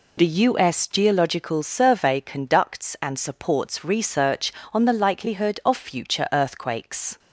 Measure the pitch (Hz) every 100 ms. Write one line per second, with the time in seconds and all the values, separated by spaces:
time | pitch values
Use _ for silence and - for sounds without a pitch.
0 | _ - 170 165 240 - 180 - - -
1 | 208 190 165 170 - 156 147 - 254 226
2 | 139 135 - 139 135 160 - - - -
3 | 143 135 - - - 139 - - 151 220
4 | 208 - 139 - - - - 220 240 226
5 | 202 185 226 190 208 208 - 262 - 127
6 | - - 139 143 135 - 127 117 _ -
7 | - - _